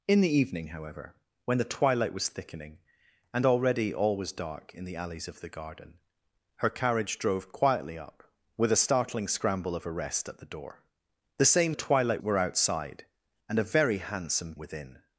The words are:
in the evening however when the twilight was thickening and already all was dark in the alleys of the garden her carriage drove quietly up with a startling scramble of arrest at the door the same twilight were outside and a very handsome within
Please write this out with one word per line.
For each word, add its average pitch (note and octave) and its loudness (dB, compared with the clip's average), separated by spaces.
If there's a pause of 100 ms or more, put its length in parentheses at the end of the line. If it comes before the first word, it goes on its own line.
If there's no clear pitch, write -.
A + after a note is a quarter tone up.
in G3+ 8
the D#3 4
evening F2 2
however D#2 -10 (300)
when B2 2
the A#2 2
twilight B2 2
was F#2+ -4
thickening D#2 -12 (540)
and B2 0
already B2 2
all G2+ 0
was F#2+ -6
dark D#2+ -8
in F2+ -12
the F2+ -8
alleys E2+ -6
of - -14
the E2+ -10
garden D#2 -12 (580)
her A2+ 2
carriage A2+ 0
drove F#2+ 0
quietly E2 0
up - -14 (340)
with A2+ 4
a G#2+ 6
startling A#2+ 2
scramble F#2 0
of E2+ -6
arrest E2 -4
at - -12
the - -16
door D2 -12 (540)
the C#3 4
same E3+ 4
twilight B2+ 2
were G2+ 0
outside E2 -2 (440)
and A2 2
a G#2+ 0
very B2 2
handsome F2 -6
within D2 -12 (160)